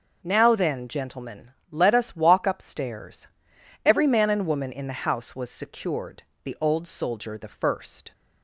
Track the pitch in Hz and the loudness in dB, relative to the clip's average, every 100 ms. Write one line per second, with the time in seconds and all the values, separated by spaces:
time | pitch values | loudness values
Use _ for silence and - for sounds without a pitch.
0 | _ _ 175 208 233 220 175 131 123 147 | _ _ -2 4 6 6 2 0 -4 -4
1 | 131 127 123 101 - _ _ 156 185 240 | -4 -8 -12 -14 -20 _ _ 2 4 4
2 | 233 165 156 190 196 185 - - 131 107 | 0 2 6 6 4 -4 -8 -6 -6 -6
3 | 87 - - _ _ _ - - 294 233 | -10 -12 -12 _ _ _ -20 -2 2 4
4 | 294 233 214 208 175 147 131 135 135 127 | 4 4 2 0 0 -2 -4 -6 -8 -4
5 | 165 120 - 135 123 - - - 180 135 | -2 -2 -4 -8 -8 -6 -10 -8 -4 -4
6 | 90 - _ _ 139 - 156 160 170 - | -6 -14 _ _ -10 -2 0 0 -2 -4
7 | 135 113 110 107 107 - 143 120 - - | -4 -4 -6 -8 -12 -2 -2 -2 -6 -10
8 | - _ _ _ | -12 _ _ _